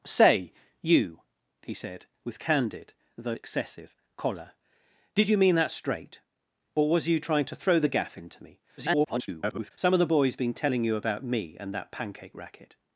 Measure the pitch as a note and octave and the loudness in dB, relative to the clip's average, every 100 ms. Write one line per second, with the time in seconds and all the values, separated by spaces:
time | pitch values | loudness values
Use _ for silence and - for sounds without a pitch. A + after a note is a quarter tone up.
0 | - - G3+ A2 F2 _ _ _ D#3+ D#3+ | -10 6 6 6 -2 _ _ _ 4 4
1 | F#2 D#2+ _ _ _ _ - G#2+ G#2 F#2 | 4 -6 _ _ _ _ -12 -8 -8 -12
2 | - _ A#2+ - - D3 A#2+ F2+ E2+ _ | -16 _ -10 -6 0 0 0 -6 -16 _
3 | _ - A#2 A2+ - C#3 - - D#2+ _ | _ -10 -6 -6 -4 -6 -6 -12 -18 _
4 | _ - C3+ F#2 E2 _ _ _ _ _ | _ -4 -4 -4 -10 _ _ _ _ _
5 | _ - G3 G3+ F#3+ E3+ D#3 - C#3+ F2+ | _ 0 4 6 6 4 0 -4 -4 -6
6 | - - _ _ _ _ _ - D3+ E3 | -8 -20 _ _ _ _ _ 0 2 2
7 | C#3+ D#3+ C#3 D3+ C#3+ - - F3 D3 A#2+ | 2 0 2 0 0 -2 2 2 2 0
8 | F2+ - E2+ - D#2+ D#2 _ - B2+ D3 | -4 -10 -16 -18 -20 -20 _ -10 -2 0
9 | D3+ B2 - D#2+ G#2 G2 - - F3+ F3+ | 2 -2 -6 -6 -6 -6 -10 -2 2 2
10 | D#3+ D#3 C3+ A#2+ B2 A#2 D3 B2+ A#2 G#2+ | 4 4 2 0 -4 -2 -2 0 0 0
11 | A2+ G#2 B2 A#2+ E2 E2+ G2 G2 - - | -2 -4 -2 -4 -4 -10 -8 -8 -8 -8
12 | G#2+ F#2+ F#2+ - F2 - - - _ | -8 -10 -14 -14 -16 -18 -20 -20 _